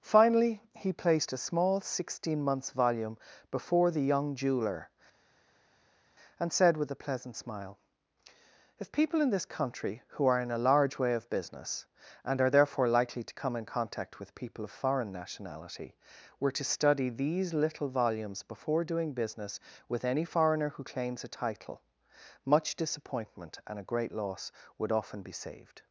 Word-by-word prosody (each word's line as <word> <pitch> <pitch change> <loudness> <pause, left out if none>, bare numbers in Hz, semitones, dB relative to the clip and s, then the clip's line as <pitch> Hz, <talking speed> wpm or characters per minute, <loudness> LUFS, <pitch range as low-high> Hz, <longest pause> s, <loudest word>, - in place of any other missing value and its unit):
"Finally 230 0 +7 0.2
he 190 - -1
placed 165 -4 +2
a 130 - -3
small 180 +8 +2
sixteen 165 -5 -3
months 135 -1 -1
volume 115 -3 +1 0.3
before 175 +7 +3
the 155 -3 0
young 140 +1 +2
jeweller, 130 -6 -1 1.5
and 170 -1 -2
said 175 -3 +7
with 150 -2 -2
a - - -6
pleasant 125 -4 -6
smile: 100 -5 -9 1.0
"'If - - -9
people 315 +1 +2
in 280 -4 +4
this 195 -3 +1
country 125 -6 -4
who 140 - 0
are 125 -1 +5
in 120 -1 -4
a 115 - -1
large 135 +3 +5
way 125 -2 +2
of 120 +1 -4
business, - - -4 0.4
and 135 0 0
are 130 0 +5
therefore 140 -3 +6
likely 120 0 +2
to - - -13
come 130 -3 -3
in 115 -2 -4
contact 115 0 -5
with - - -13
people 115 -3 -9
of 105 - -10
foreign 130 -6 -1
nationality, 90 -1 -10 0.5
were 140 0 +3
to 135 +1 -3
study 145 -2 +3
these 160 +8 -1
little 150 -1 0
volumes 110 -6 -1
before 140 +9 -1
doing 165 -2 -2
business 110 -4 -5 0.3
with 120 +1 -3
any 135 +6 +1
foreigner 155 -2 +3
who 140 - -11
claims 125 -1 -5
a - - -10
title, - - -6 0.6
much 150 +2 +4
disappointment 110 - -5
and 105 -1 -7
a 100 - -12
great 120 -1 -1
loss 100 -3 -5 0.3
would 110 - -3
often 105 -2 -1
be - - -13
saved. - - -11
135 Hz, 160 wpm, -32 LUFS, 120-155 Hz, 1.5 s, Finally